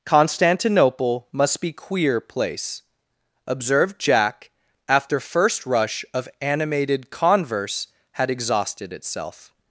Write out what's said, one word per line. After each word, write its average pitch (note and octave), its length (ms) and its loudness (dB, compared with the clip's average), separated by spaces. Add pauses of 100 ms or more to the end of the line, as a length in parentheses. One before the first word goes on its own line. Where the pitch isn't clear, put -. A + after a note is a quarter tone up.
"Constantinople D#3 1300 2
must C#3 300 0
be E3+ 100 -4
queer D3+ 480 -2
place," - 640 -6 (680)
observed C#3 520 0
Jack A2 520 0 (360)
after C#3 320 2
first - 460 -2
rush A2+ 380 -2 (100)
of B2+ 140 -4 (140)
animated C#3+ 680 -2
converse C#3 800 -2 (240)
had C3 180 -2
exhausted A2 640 -4
itself. - 600 -12 (180)